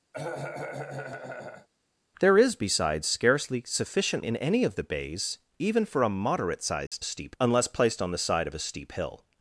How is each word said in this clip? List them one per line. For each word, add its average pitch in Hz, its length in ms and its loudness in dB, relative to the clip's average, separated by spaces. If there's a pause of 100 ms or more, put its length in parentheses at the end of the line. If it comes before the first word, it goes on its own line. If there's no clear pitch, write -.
(2250)
There 190 160 8
is, 240 180 6
besides, 78 520 0
scarcely 127 580 2
sufficient - 580 -2
in 117 160 -2
any 214 260 2
of 135 120 0
the - 80 -4
bays 76 560 -6 (200)
even 214 260 2
for 135 180 2
a 113 60 4
moderate 101 540 0
sized 73 400 -4
steep, - 360 -10
unless 120 280 4
placed - 340 2
on 90 100 0
the 87 60 -2
side 85 300 0
of 71 80 -6
a 78 40 -6
steep - 340 -8
hill. 78 300 -6 (180)